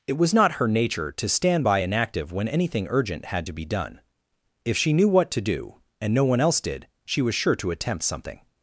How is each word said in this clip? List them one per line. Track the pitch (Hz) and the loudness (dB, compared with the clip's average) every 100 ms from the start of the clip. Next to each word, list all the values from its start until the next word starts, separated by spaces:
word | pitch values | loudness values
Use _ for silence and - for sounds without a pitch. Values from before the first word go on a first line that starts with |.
| - | -6
It | 143 | 0
was | 170 | 2
not | 220 202 | 4 4
her | - 117 | 2 0
nature | 110 117 - 76 | 2 0 -2 -6
to | - 104 | -4 -4
stand | - 180 175 | 0 2 2
by | 120 98 | 2 2
inactive | 92 107 117 87 76 | 2 -2 -2 -4 -4
when | 90 110 | -4 -2
anything | 151 175 107 90 | -2 0 -2 0
urgent | 131 107 80 - | -2 -2 -6 -6
had | 92 80 | -6 -6
to | |
be | 78 | -8
done. | 80 104 65 - _ _ _ _ _ _ | -4 -4 -4 -12 _ _ _ _ _ _
If | - - | -4 0
she | 156 | 2
knew | 151 208 | 4 6
what | 185 170 | 4 2
to | - | -2
do, | 104 76 52 - _ _ | -2 -2 -4 -18 _ _
and | 107 | 0
no | 120 | 2
one | 135 123 | 4 4
else | 156 165 | 2 0
did, | - 67 - _ | -4 -8 -12 _
she | - - | -6 -2
was | 120 | 0
sure | - 180 123 | 0 0 0
to | 92 | -2
attempt | 80 - 92 | -4 -4 -4
something. | - - - - _ _ | -4 -6 -10 -14 _ _